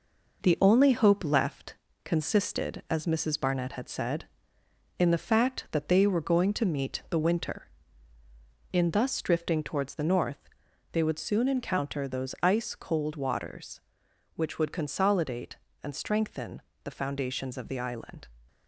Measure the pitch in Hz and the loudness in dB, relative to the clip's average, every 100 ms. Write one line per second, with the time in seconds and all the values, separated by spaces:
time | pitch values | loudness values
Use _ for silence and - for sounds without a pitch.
0 | _ _ _ _ 180 - 190 240 277 240 | _ _ _ _ 2 6 6 6 4 6
1 | 208 202 147 143 - - - - _ _ | 6 4 2 2 0 -6 -20 -20 _ _
2 | - 160 - 208 - - 76 170 _ 160 | -2 0 2 0 0 -4 -4 -8 _ -2
3 | 165 160 160 147 135 135 127 - 123 - | 0 0 -2 -2 -2 -2 -4 -8 -8 -4
4 | 120 151 - _ _ _ _ _ _ - | -2 -4 -6 _ _ _ _ _ _ 0
5 | 175 170 - 220 254 - - 147 - 180 | 2 2 2 2 2 -2 -4 -4 2 4
6 | 202 180 156 170 185 208 202 147 135 - | 4 2 2 2 2 2 0 0 -2 -6
7 | - 165 160 175 - - - - _ - | -4 0 2 0 -2 -8 -12 -20 _ -20
8 | - - - - - _ _ 180 175 202 | -20 -20 -20 -20 -20 _ _ 0 2 2
9 | 262 - - 170 - 156 151 147 135 - | 0 -2 0 0 2 -2 0 -4 -4 -2
10 | 151 185 120 143 - _ _ _ _ 165 | 0 2 0 -6 -16 _ _ _ _ 0
11 | 160 156 - 208 262 262 - 151 143 147 | 0 -2 -2 0 0 -2 -2 -2 -2 -4
12 | 139 131 131 - 180 214 - - - 160 | -4 -4 -6 0 2 2 -2 -12 -2 -2
13 | 151 156 135 123 - - - - _ _ | -2 -2 -2 -2 -6 -12 -14 -18 _ _
14 | _ _ _ - 160 - 151 - 151 - | _ _ _ -4 -4 0 -2 -2 -4 0
15 | 196 202 156 120 - - _ _ - 143 | 2 2 0 -4 -8 -16 _ _ -8 -8
16 | - 214 220 - 110 113 _ _ - - | -2 -2 0 -4 -8 -10 _ _ -14 -6
17 | 139 139 127 - 131 127 120 131 123 120 | -6 -2 -4 -4 -6 -8 -8 -6 -6 -6
18 | - 151 - - _ _ | -10 -16 -18 -20 _ _